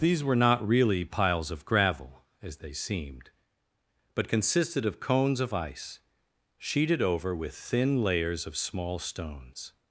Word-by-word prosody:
These 165 -1 +3
were 135 -2 +2
not 120 -2 +4
really 110 -6 +3
piles 90 -3 0
of 75 -3 -8
gravel, 75 - +1 0.2
as - - -11
they - - -13
seemed, 70 -10 -6 0.9
but - - -1
consisted 140 - +2
of 105 -5 -2
cones 135 0 +2
of 125 -4 -2
ice, 80 -9 -6 0.6
sheeted 155 +3 +1
over 90 +1 -1
with 80 - -7
thin 130 +2 0
layers 85 -4 0
of - - -8
small 90 0 -3
stones. 75 -6 -9
95 Hz, 145 wpm, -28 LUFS, 85-125 Hz, 0.9 s, not